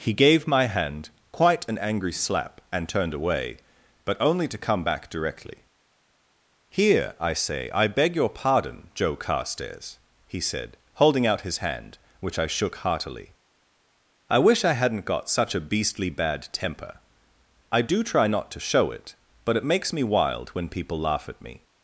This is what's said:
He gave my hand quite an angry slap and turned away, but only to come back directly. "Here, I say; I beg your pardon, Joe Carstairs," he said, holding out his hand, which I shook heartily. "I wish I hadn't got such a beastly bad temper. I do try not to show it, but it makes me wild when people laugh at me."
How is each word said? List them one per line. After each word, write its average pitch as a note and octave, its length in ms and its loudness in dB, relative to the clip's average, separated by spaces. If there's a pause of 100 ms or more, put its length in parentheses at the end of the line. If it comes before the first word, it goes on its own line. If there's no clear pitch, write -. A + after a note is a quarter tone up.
He A2+ 120 0
gave D3 340 6
my C3 180 4
hand D#2 460 -4 (200)
quite E3+ 380 2
an A2 80 -2
angry G2+ 340 -2
slap - 480 -2 (120)
and F2 180 -2
turned F2 240 0
away, C#2+ 440 -2 (460)
but G2+ 160 -2
only E3 280 2
to - 200 -8
come G2+ 160 2
back D#2 280 -2
directly. - 500 -6 (1080)
"Here, E3 480 4
I E2+ 140 0
say; C2 380 -4
I G#2+ 140 2
beg D3 300 2
your C3+ 160 2
pardon, G#2+ 640 0
Joe E2 200 0
Carstairs," - 840 -6 (260)
he F#2 160 -8
said, B1 360 -6 (160)
holding C3+ 340 4
out G#2 180 0
his F2+ 140 -6
hand, A#1 400 -6 (200)
which F#2 200 -4
I D#2+ 80 0
shook - 300 -2
heartily. D2 580 -4 (920)
"I A#2 120 4
wish G#3+ 260 6
I E3 80 4
hadn't A#2 320 0
got - 240 -2
such - 240 0
a E2 140 -4
beastly G2+ 420 0
bad D#2 420 -2
temper. - 480 -8 (720)
I A#2 120 2
do F#3+ 200 0
try D3 220 2
not G#2 260 0
to - 160 -10
show G#2+ 220 4
it, - 240 -12 (320)
but A#2 100 2
it B2 160 0
makes F#3+ 220 -2
me D#3 100 -2
wild D2+ 540 2
when F2 140 -4
people E2+ 280 -6
laugh D#2 300 -2
at - 140 -14
me." A#1+ 220 -16 (200)